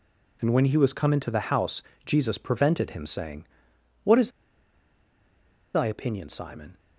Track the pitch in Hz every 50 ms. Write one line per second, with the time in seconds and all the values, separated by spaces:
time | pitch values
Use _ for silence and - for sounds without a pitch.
0 | _ _ _ _ _ _ _ _ - 113 117 131 135 135 135 156 143 127 - -
1 | - 147 147 143 - 120 110 110 101 - 143 123 95 85 - - _ - _ _
2 | _ - 143 151 131 113 101 - - - 123 - 139 151 170 - 107 - - 87
3 | 73 - - 101 85 80 73 76 85 _ _ _ _ _ _ _ _ _ _ _
4 | _ 196 220 254 233 - - _ _ _ _ _ _ _ _ _ _ _ _ _
5 | _ _ _ _ _ _ _ _ _ _ _ _ _ _ - 175 127 110 107 -
6 | - 127 110 98 82 - - - 87 - - 78 76 85 92 _ _ _ _